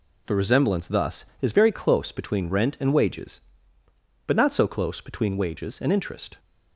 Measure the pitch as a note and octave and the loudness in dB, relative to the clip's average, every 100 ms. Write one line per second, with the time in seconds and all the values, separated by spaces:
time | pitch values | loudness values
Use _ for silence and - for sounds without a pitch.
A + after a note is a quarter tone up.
0 | _ _ - G2+ G2 B2+ B2+ F2+ - G2+ | _ _ -2 0 4 4 4 0 0 0
1 | D#2 - - _ - G3+ A3 - - G2+ | 0 -6 -16 _ 0 4 4 2 2 2
2 | - - - G2+ F2 F#2+ B2 - C3+ D3 | 0 -10 -4 -2 0 2 0 0 0 2
3 | G#2 - - - _ _ _ _ _ _ | 0 -2 -14 -16 _ _ _ _ _ _
4 | _ _ - E3 C#4+ - G#2 - E2+ - | _ _ -2 2 2 2 0 0 -2 -4
5 | - - G#2+ G2 F2+ D#2+ D#2+ - C3 G3+ | -12 -2 -2 0 -2 -4 -10 -4 0 0
6 | - - - - _ _ _ | -2 -12 -16 -20 _ _ _